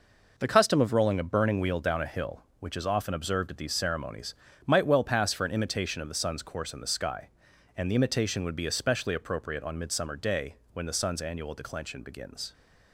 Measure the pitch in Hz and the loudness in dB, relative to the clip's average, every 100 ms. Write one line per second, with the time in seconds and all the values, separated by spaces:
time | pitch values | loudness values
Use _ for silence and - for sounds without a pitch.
0 | _ _ _ _ 127 220 214 160 113 113 | _ _ _ _ 6 6 8 6 6 6
1 | 107 98 85 107 110 101 92 87 85 82 | 6 4 2 4 4 4 2 2 2 0
2 | 76 - 71 - _ _ 90 90 87 104 | -2 -4 -6 -8 _ _ -8 -4 0 0
3 | 101 85 85 95 87 - 76 - 90 82 | 0 -4 0 0 0 -6 -4 -2 0 -2
4 | 65 53 - - - - - 165 143 143 | -4 -10 -12 -14 -20 -10 2 4 6 4
5 | 117 117 104 - 92 107 104 107 90 87 | 4 2 2 0 -2 0 -2 -2 -4 -4
6 | 76 - 90 80 - 90 80 67 60 - | -6 -4 -4 -4 -8 -8 -8 -8 -6 -4
7 | 85 53 - _ _ _ _ - 90 117 | -4 -6 -14 _ _ _ _ -4 0 2
8 | 131 - 107 104 87 82 80 - - 123 | 2 2 0 -2 -4 -2 -4 -2 0 0
9 | - 82 - 85 - 76 80 82 82 - | 0 -4 -4 -6 -4 -6 -6 -6 -4 -4
10 | 80 73 107 90 69 - _ 87 82 - | -4 -4 -2 -2 -4 -14 _ -8 -4 -2
11 | 95 85 82 85 76 78 - 82 78 - | -2 -2 -4 -6 -8 -10 -8 -10 -8 -12
12 | - - 50 - - - _ _ _ | -12 -12 -14 -12 -14 -14 _ _ _